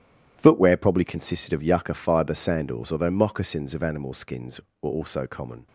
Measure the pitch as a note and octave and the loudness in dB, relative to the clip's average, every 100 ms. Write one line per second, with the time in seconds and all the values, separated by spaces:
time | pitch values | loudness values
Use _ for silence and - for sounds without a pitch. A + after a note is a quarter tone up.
0 | _ _ _ _ D#3 - F#2 F2+ G#2+ F2+ | _ _ _ _ 6 8 6 6 4 2
1 | E2+ E2 - F2 - D#2 D#2 E2+ - D#2+ | 0 -2 -4 -6 -4 -2 2 0 0 -6
2 | - E2 D2 D#2 - E2 C#2 A#1 A#1 D#2+ | 2 2 2 -2 -2 -2 -4 -8 -6 -2
3 | F2 F#2+ G#2+ - F#2 D#2 C#2+ D2+ E2 D2+ | -2 0 0 0 -4 -4 -6 -4 -4 -4
4 | C2+ - - B1+ B1 - _ _ D2 D#2+ | -8 -8 -8 -10 -10 -16 _ _ -6 -6
5 | D#2 - B1+ - B1+ A#1 A#1+ | -6 -6 -6 -10 -12 -14 -18